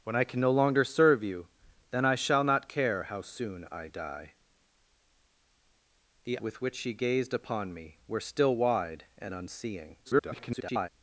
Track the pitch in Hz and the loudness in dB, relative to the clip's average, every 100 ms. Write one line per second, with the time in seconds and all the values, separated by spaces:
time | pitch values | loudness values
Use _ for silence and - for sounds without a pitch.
0 | - 117 127 127 131 131 139 139 127 - | 0 0 0 2 2 4 4 4 2 6
1 | 160 131 104 90 85 _ - _ _ 123 | 6 6 2 -6 -10 _ -20 _ _ 0
2 | 131 127 - 143 143 139 - 147 127 98 | 2 2 2 4 4 2 0 -2 0 0
3 | 85 101 - - 113 92 85 82 80 80 | -4 -8 -10 -8 -8 -8 -10 -12 -10 -8
4 | 78 73 76 _ _ _ _ _ _ _ | -8 -10 -14 _ _ _ _ _ _ _
5 | _ _ _ _ _ _ _ _ _ _ | _ _ _ _ _ _ _ _ _ _
6 | _ _ 117 120 113 - 127 - 123 107 | _ _ -6 -4 -4 -4 -6 -4 -8 -2
7 | 123 127 120 120 - 113 95 85 80 _ | 0 0 0 -6 -4 -4 -4 -10 -14 _
8 | - 107 - - 139 120 120 110 85 80 | -6 -6 -4 2 4 6 4 2 -2 -10
9 | - _ 101 92 90 - 117 95 78 - | -16 _ -10 -10 -10 -10 -8 -8 -12 -18
10 | - 131 - - - - - 110 90 _ | 0 2 2 -10 -8 -8 -2 -2 -2 _